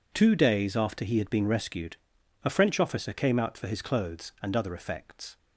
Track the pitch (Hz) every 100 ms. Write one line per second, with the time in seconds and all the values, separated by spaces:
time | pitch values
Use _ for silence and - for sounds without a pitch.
0 | _ - 220 202 135 101 101 113 107 -
1 | 101 113 101 110 104 113 - 87 82 -
2 | _ _ _ _ 135 - 202 - 180 113
3 | - - 139 120 113 - 98 101 - 123
4 | 90 85 - _ 101 113 95 87 - 80
5 | - - - - _